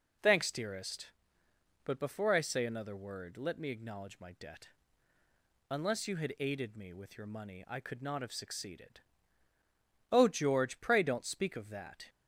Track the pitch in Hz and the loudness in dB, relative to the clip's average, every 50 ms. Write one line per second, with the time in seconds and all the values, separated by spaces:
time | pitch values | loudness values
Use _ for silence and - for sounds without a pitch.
0 | _ _ _ _ - 208 208 170 - - - 131 113 104 98 95 92 - - - | _ _ _ _ 8 8 8 8 4 -2 -2 -4 -4 -4 -6 -6 -6 -8 -8 -8
1 | - - _ _ _ _ _ _ _ _ _ _ _ _ _ _ _ - 139 - | -12 -18 _ _ _ _ _ _ _ _ _ _ _ _ _ _ _ -4 -2 -2
2 | 147 139 - - 202 214 196 170 151 - - 131 120 117 113 113 107 107 101 98 | -2 -4 -2 2 4 6 6 4 4 2 0 0 0 0 -2 -4 -6 -6 -8 -8
3 | 98 98 98 95 90 87 98 120 131 165 170 - 160 143 123 110 117 - 104 101 | -8 -8 -8 -8 -8 -10 -10 -4 -4 -4 -4 -4 -6 -6 -6 -6 -8 -8 -8 -8
4 | 98 98 - _ 92 90 90 _ - 78 80 - - - _ _ _ _ _ _ | -10 -12 -12 _ -16 -16 -14 _ -14 -14 -14 -16 -20 -20 _ _ _ _ _ _
5 | _ _ _ _ _ _ _ _ _ _ _ _ _ _ 139 143 160 196 226 220 | _ _ _ _ _ _ _ _ _ _ _ _ _ _ -4 -2 0 0 0 0
6 | - 208 196 165 156 139 - - 143 139 143 135 127 110 107 110 98 90 85 92 | -2 -4 -2 -2 -2 -2 -2 0 0 0 0 0 -4 -6 -6 -12 -12 -10 -10 -12
7 | 98 - - - 104 104 107 110 107 101 92 90 - - 117 135 - - 135 120 | -14 -14 -12 -12 -10 -8 -8 -8 -8 -10 -12 -12 -10 -10 -10 -8 -6 -8 -8 -6
8 | 135 143 143 143 127 117 - - 110 - - - - 101 85 - - - _ - | -4 -4 -4 -4 -4 -4 -6 -8 -8 -6 -8 -8 -8 -8 -10 -14 -16 -20 _ -20
9 | _ _ _ _ _ _ _ _ _ _ _ _ _ _ _ _ _ _ _ _ | _ _ _ _ _ _ _ _ _ _ _ _ _ _ _ _ _ _ _ _
10 | _ _ 214 247 254 214 - - 151 139 135 131 127 127 - _ - - 233 220 | _ _ 8 8 8 8 6 2 2 4 4 4 2 0 -2 _ 2 4 4 6
11 | 180 139 123 117 - - - _ 196 180 - 123 101 104 107 101 92 71 - - | 6 4 0 0 -2 -8 -4 _ -2 -2 -2 -8 -10 -8 -8 -8 -8 -8 -10 -12
12 | - - _ _ _ | -18 -20 _ _ _